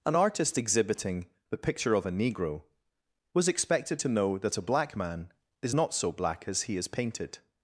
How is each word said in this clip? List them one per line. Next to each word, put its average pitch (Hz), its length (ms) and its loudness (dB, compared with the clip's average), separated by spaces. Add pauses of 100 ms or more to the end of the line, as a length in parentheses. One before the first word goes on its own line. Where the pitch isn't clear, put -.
An 156 120 2
artist 180 420 2
exhibiting 104 680 0 (240)
the - 80 -4
picture 143 340 0
of 98 140 4
a 92 40 -2
negro 92 520 -2 (720)
was 175 160 4
expected 170 500 0
to 143 100 -2
know 98 300 4
that 101 180 -2
a 107 60 -4
black 135 340 0
man 85 360 -6 (320)
is 120 100 -2
not 147 240 2
so 90 160 0
black 85 380 -2
as 98 140 -2
he 104 120 -4
is 87 140 -2
painted. 117 500 -6 (240)